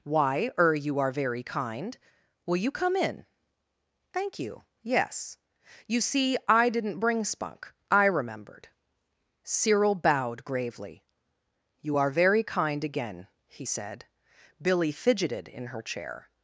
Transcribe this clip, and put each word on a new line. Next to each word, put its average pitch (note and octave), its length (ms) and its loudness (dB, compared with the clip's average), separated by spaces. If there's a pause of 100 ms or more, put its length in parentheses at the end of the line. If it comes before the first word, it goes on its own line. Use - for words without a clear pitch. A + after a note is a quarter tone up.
"Why, D3+ 540 2
er E3+ 160 6
you C#3+ 260 -2
are C3+ 120 2
very B2+ 320 -2
kind. C3+ 540 -6 (480)
Will F3 120 0
you G#3+ 140 0
come F4+ 240 0
in?" F3+ 300 -2 (880)
"Thank G4 260 -4
you; A#2 240 -8 (180)
yes. - 560 -2 (500)
You A#3 140 0
see, C4 360 0 (100)
I A3+ 220 6
didn't G#3 300 -2
bring A3+ 240 2
Spunk. - 500 -8 (160)
I G3+ 160 6
remembered." A#2+ 640 -2 (760)
Cyril G#3 520 2
bowed C3+ 480 2
gravely. A#2 600 -6 (800)
"You D3 160 -2
are C#3 140 4
very F#3 320 4
kind D3+ 420 -2
again," A#2 440 -6 (180)
he - 200 -14
said. G#2+ 420 -8 (560)
Billy E3+ 300 2
fidgeted D3 560 0
in A#2+ 200 -10
her A#2+ 140 -10
chair. - 480 -10 (160)